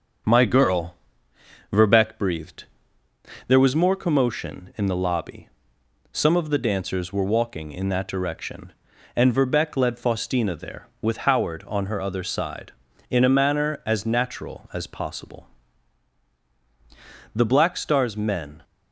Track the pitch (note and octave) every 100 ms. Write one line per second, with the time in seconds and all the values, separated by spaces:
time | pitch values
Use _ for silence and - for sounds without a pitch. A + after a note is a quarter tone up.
0 | _ _ - A#2+ B2 C3 A2+ F2+ E2+ _
1 | _ _ _ _ - - _ G2 G#2+ A2+
2 | A2 - G2 E2 D#2+ - - _ _ _
3 | _ _ - - - C3 C3 C#3+ F3+ F#3+
4 | F3 D3 B2 - D#2+ F2+ F#2 - G2+ F2+
5 | F#2 F2 - - - _ _ _ _ _
6 | _ - D#3 F3 D#3 D3 A#2 G2 - F#2
7 | F2 G2+ G2 A2+ A#2 - D#2 D2 G2 F#2+
8 | F#2+ F#2+ F2+ D#2+ - - F2 _ _ _
9 | - - B2+ A#2+ C3 D3 D#3+ C3+ B2 A#2
10 | B2 A2+ - B2+ G#2+ E2 - - - _
11 | A2 A2+ - C3 F#2+ E2 G#2+ G#2 G2 G#2
12 | F#2+ F#2 F2+ - D#2+ - - _ _ _
13 | _ B2 B2+ C3+ C#3 D3 D3+ D3+ - A2
14 | A2+ A#2+ B2+ - D2+ - - F2+ - -
15 | E2 - - - - _ _ _ _ _
16 | _ _ _ _ _ _ _ _ _ -
17 | - - - G#2+ A2 C3+ E3+ - - C#3+
18 | B2 G#2 G#2+ F#2 D2 D#2 - _ _